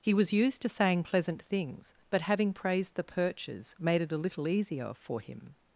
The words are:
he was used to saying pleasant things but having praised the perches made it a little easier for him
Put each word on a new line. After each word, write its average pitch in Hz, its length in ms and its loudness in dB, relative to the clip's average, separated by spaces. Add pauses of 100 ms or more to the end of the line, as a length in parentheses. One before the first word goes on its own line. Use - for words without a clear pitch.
he 214 120 2
was 196 200 4
used 233 300 2
to 240 60 -2
saying 180 360 2
pleasant 165 400 0
things - 500 -6 (160)
but 185 120 2
having 202 320 2
praised 185 420 -2
the 175 80 -2
perches - 760 -4
made 170 220 2
it 160 100 -2
a 160 60 -2
little 151 300 -2
easier 160 460 -2
for - 260 -6
him 123 360 -14 (200)